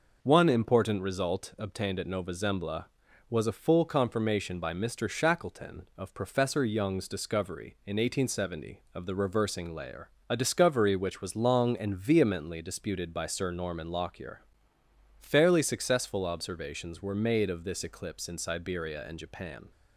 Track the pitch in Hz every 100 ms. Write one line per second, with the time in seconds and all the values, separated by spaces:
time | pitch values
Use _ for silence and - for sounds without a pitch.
0 | _ _ 123 160 170 120 107 120 107 104
1 | 95 92 87 95 - - 104 - 101 90
2 | 85 92 87 87 104 95 80 80 - _
3 | _ - _ 117 110 - - 165 165 147
4 | 120 117 110 104 - 90 82 85 117 -
5 | 107 - 160 170 92 - - - - -
6 | 95 - 98 - 135 151 123 107 98 95
7 | - 95 - 107 92 80 55 _ - 101
8 | 123 - 127 - 95 82 - - _ -
9 | 90 95 98 107 101 - 85 80 65 -
10 | - _ _ 120 127 - 175 131 101 95
11 | 95 - 95 107 120 127 120 120 104 92
12 | 101 165 117 90 78 82 82 - 107 92
13 | 85 82 80 - 92 87 90 82 82 87
14 | 87 - - - _ _ _ _ _ _
15 | _ - - 143 170 175 139 113 - 127
16 | - 101 90 85 - 85 73 80 85 82
17 | 98 101 113 113 98 87 87 87 92 -
18 | 87 - - 85 - 85 87 90 80 73
19 | - 80 78 - 92 - - _ _